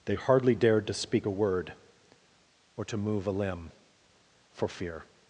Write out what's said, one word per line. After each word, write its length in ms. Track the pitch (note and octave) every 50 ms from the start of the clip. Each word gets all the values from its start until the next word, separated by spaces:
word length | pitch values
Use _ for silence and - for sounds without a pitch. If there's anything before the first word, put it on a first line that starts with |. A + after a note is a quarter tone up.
| _
They 100 | - G2+
hardly 400 | F#2+ - - C3 C3 B2 B2+ A#2
dared 320 | F#2 B2 A2+ A2 G#2+ G2+
to 80 | G#2 G2+
speak 320 | - - - - A2 -
a 60 | G#2+
word, 420 | F#2+ F#2+ G#2+ G2+ F#2 F2+ E2 - - - - - _ _ _ _ - _ _ _ _ _ _ _ _ _ _ _ _
or 80 | - G#2
to 120 | - A#2+
move 300 | G#2 G2+ G#2+ G#2+ G#2 F2+
a 60 | G#2
limb, 420 | F#2+ G2 G#2 F#2+ F2+ F2 E2+ - - - _ _ _ _ _ _ _ _ _ _ _ _ _ _
for 160 | _ - A2 -
fear. 380 | - - G2 E2+ E2 D2+ - _ _ _ _